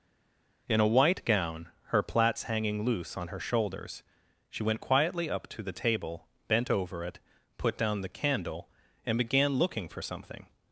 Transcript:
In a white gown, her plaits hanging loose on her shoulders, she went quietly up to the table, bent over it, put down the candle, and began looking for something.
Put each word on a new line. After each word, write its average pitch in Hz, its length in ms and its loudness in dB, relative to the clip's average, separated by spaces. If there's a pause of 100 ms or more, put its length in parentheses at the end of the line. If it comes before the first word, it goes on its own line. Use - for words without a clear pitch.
(680)
In 110 120 4
a 107 80 6
white 123 360 4
gown, 82 440 0 (220)
her 107 120 4
plaits 113 420 0
hanging 107 400 -2
loose 107 320 -2
on 87 120 -4
her 101 100 -6
shoulders, 98 640 -4 (480)
she - 140 -6
went 110 180 0
quietly 165 480 2
up 92 200 -2
to - 140 -8
the 92 140 -6
table, 92 500 -2 (220)
bent 117 220 2
over 90 340 0
it, 87 140 -8 (400)
put 117 180 0
down 107 240 0
the 95 80 -4
candle, 87 600 -2 (360)
and 117 140 0
began 135 400 2
looking 104 300 0
for - 120 -8
something. - 480 -10 (240)